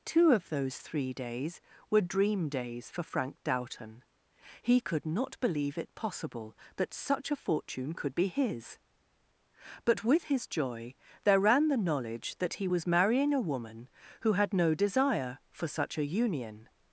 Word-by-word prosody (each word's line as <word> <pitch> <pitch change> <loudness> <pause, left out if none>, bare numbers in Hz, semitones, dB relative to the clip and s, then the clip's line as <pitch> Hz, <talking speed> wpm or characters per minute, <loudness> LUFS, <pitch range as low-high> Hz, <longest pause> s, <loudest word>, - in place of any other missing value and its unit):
Two 335 -1 +6
of 215 -9 +3
those 135 -4 -2
three 135 -5 -4
days 130 +6 -6 0.3
were 215 0 +6
dream 195 -2 +1
days 120 -3 -5
for 175 - -5
Frank 135 -4 -4
Doughton; 125 -2 -4 0.6
he 245 +1 +5
could 160 -9 -3
not 230 +12 -2
believe 150 - -1
it 165 - -6
possible 130 - -6 0.2
that 185 - -1
such 280 0 -2
a 295 - +1
fortune 150 - -3
could 140 -5 -5
be 180 - +3
his. 190 - -3 1.1
But 235 -1 +3
with 285 +10 +4
his 275 -5 -1
joy 125 -5 -4 0.3
there 200 -1 +7
ran 235 +10 +6
the 285 -3 +2
knowledge 135 - -2
that 180 -2 -2
he 195 - -3
was 180 -2 0
marrying 225 +12 +4
a 275 - +3
woman 120 - -5 0.3
who 215 -3 +2
had 205 0 +2
no 170 -4 +4
desire 200 - +1
for 165 - -4
such 155 - -3
a 150 - +1
union. 145 - -2
170 Hz, 165 wpm, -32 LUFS, 130-220 Hz, 1.1 s, there